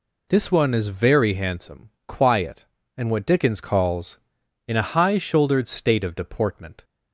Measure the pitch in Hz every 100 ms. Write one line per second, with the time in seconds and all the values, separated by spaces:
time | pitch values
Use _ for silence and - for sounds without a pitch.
0 | _ _ _ 202 - 170 143 117 104 95
1 | 120 143 110 92 95 87 - 71 107 _
2 | - - 131 113 80 - _ _ _ -
3 | 117 110 104 139 127 104 - 101 90 87
4 | 85 - _ _ _ _ - 113 107 165
5 | 185 202 - 160 143 135 120 - - 110
6 | 95 85 87 - 104 - 85 - _ _
7 | _